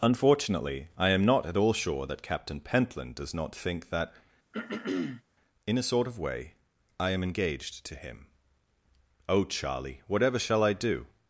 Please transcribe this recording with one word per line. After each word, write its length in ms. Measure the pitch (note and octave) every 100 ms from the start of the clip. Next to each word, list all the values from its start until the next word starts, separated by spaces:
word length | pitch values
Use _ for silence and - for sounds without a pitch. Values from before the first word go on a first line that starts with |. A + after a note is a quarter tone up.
"Unfortunately, 840 | A#2+ B2 C3+ C#3+ - F2 C#2+ C2+ - -
I 120 | F#2
am 160 | F#2+
not 200 | G#2 C3+
at 100 | E2
all 180 | F2+ A2
sure 340 | A2 F2+ C#2 C2+
that 160 | C#2+
Captain 360 | - D#2 - D2
Pentland 560 | - B2+ B2 - B1+
does 180 | B1 C#2
not 220 | E2+ D#2
think 340 | - F#2+ E2+ -
that, 220 | E2+ D#2+ - _ _ _ G#3+ - A3+ - F3+ D#3 A#2+ _ _ _ _ -
in 100 | A#2+
a 60 |
sort 240 | A#2+ A#2+ B2
of 100 | A#2
way, 380 | D2+ B1 C#2+ _ _ _ _ -
I 120 | F#2
am 120 | F#2+
engaged 600 | F2+ F2 F2+ C#2 - - -
to 100 | -
him. 320 | C2+ A1 C#2 _ _ _ _ _ _ _ _ _ -
Oh, 160 | F#2+
Charlie, 560 | F#2+ - C#2 C2 C2+ C2+ -
whatever 320 | G#2 B2+ B2
shall 240 | - A2
I 80 | G#2+
do?" 340 | G2+ A#2 C#2 B1 _